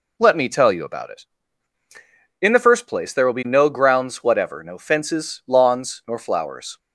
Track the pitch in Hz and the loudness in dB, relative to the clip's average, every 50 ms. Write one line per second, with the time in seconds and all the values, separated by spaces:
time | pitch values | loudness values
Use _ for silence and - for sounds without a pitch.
0 | _ _ _ _ 220 220 160 165 131 117 - 143 131 113 95 85 76 65 - 67 | _ _ _ _ 2 4 4 2 -4 -4 0 2 2 2 2 0 -8 -10 -12 -14
1 | 60 55 52 - - _ _ _ _ _ _ _ _ _ _ _ _ _ - - | -14 -14 -18 -20 -20 _ _ _ _ _ _ _ _ _ _ _ _ _ -20 -20
2 | _ _ _ _ _ _ _ _ 180 208 233 240 - 240 240 - - _ - 90 | _ _ _ _ _ _ _ _ 0 2 2 4 4 4 2 2 -2 _ -8 -8
3 | 82 - - 139 127 127 117 127 123 120 127 139 147 151 135 120 135 135 127 131 | -8 -4 -2 0 0 0 0 -2 -4 0 2 2 2 2 2 2 2 2 2 2
4 | 127 127 - - - 123 113 104 92 82 71 78 82 85 90 90 - - 156 151 | -2 -4 -12 -4 0 0 2 2 0 -4 -6 -16 -16 -16 -18 -18 -4 -2 -2 -2
5 | 151 - 165 160 151 - - - _ - 127 127 127 123 123 127 131 - - - | -2 -4 -6 -6 -6 -8 -14 -16 _ 2 4 4 4 4 2 -2 -6 -12 -14 -14
6 | _ - 117 117 - - 98 85 80 71 67 64 - - - _ _ _ | _ -10 -10 -10 -4 -4 -4 -4 -4 -6 -12 -16 -16 -18 -18 _ _ _